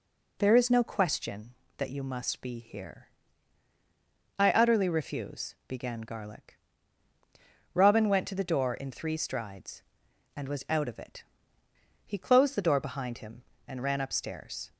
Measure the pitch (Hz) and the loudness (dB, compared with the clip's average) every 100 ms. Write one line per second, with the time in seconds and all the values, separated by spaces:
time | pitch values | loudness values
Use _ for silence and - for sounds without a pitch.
0 | _ _ _ _ 202 233 240 247 240 - | _ _ _ _ 6 6 6 2 2 0
1 | 175 - - 101 113 - _ - 131 139 | 0 0 -6 -8 -12 -20 _ -6 -4 -4
2 | 135 127 - - 127 117 113 104 90 - | -4 -4 -6 -6 -8 -8 -10 -10 -10 -14
3 | - _ _ _ _ _ _ _ _ _ | -20 _ _ _ _ _ _ _ _ _
4 | _ _ _ - 202 - 233 226 185 160 | _ _ _ 0 2 4 4 4 2 0
5 | - 131 101 - - - _ 127 123 113 | -2 -6 -6 -8 -12 -14 _ -6 -4 -6
6 | 110 113 104 107 - _ _ _ _ _ | -8 -8 -10 -14 -20 _ _ _ _ _
7 | _ _ _ _ _ _ _ 175 196 214 | _ _ _ _ _ _ _ 6 6 6
8 | 214 196 - 190 185 151 127 120 139 - | 4 2 0 -4 0 2 0 -2 -8 -6
9 | 160 156 - 123 107 98 - - _ _ | -4 -4 -4 -6 -8 -12 -14 -18 _ _
10 | _ _ _ - 135 143 - 160 131 - | _ _ _ -8 -6 -6 -2 -2 -2 -6
11 | - - - _ _ _ _ _ _ _ | -14 -16 -20 _ _ _ _ _ _ _
12 | _ 196 - 254 277 254 170 139 131 143 | _ -8 6 6 6 2 2 2 0 -6
13 | 123 117 107 117 _ _ - 127 135 139 | -6 -8 -12 -14 _ _ -12 -6 -2 -2
14 | 135 - 107 87 - - - | -2 -4 -6 -10 -12 -14 -12